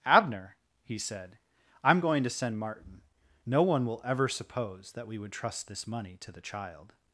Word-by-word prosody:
"Abner," 95 -1 +6 0.3
he 115 - -7
said, 100 -3 -7 0.5
"I'm 180 - +8
going 160 -5 +3
to 120 - +1
send 120 -3 -2
Martin. 95 -4 -9 0.5
No 140 +7 +6
one 150 -9 +4
will 115 0 -4
ever 130 +1 +2
suppose 95 -7 -6
that 120 -1 -10
we 110 0 -8
would 105 -1 -10
trust 115 +2 -6
this 100 0 -7
money 110 -5 -8
to - - -12
the - - -18
child." - - -10
115 Hz, 185 wpm, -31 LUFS, 100-125 Hz, 0.5 s, I'm